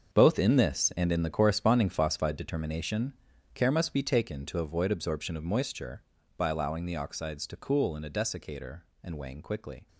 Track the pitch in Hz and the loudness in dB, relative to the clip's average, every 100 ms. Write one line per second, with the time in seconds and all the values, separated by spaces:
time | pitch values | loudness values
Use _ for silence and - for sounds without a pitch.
0 | _ - 135 160 95 139 90 - - - | _ 6 8 8 6 6 4 2 -2 2
1 | 87 85 82 - 107 - 110 120 98 - | 2 2 0 4 2 4 4 4 2 2
2 | 76 - 78 73 76 80 78 78 - 107 | 0 0 -2 -2 -6 -4 -4 -4 -4 -4
3 | 131 - _ _ _ - 127 151 160 139 | -4 -8 _ _ _ -2 0 2 0 -4
4 | 135 123 113 69 69 87 78 82 95 95 | 0 0 0 -8 -4 -4 -2 0 0 0
5 | - 76 - 82 82 110 135 - 62 - | -2 -4 -4 -6 -2 -2 -2 -8 -10 -12
6 | _ _ _ - 82 80 73 82 87 82 | _ _ _ -2 -2 0 -2 -2 -4 -4
7 | 71 - 80 73 - - - 143 110 76 | -6 -8 -8 -8 -10 -12 -2 0 0 -2
8 | 76 95 113 - - 71 65 76 _ _ | -6 -4 -4 -6 -10 -10 -10 -12 _ _
9 | 90 78 67 69 - 107 - 64 - | -10 -8 -8 -10 -8 -8 -8 -14 -16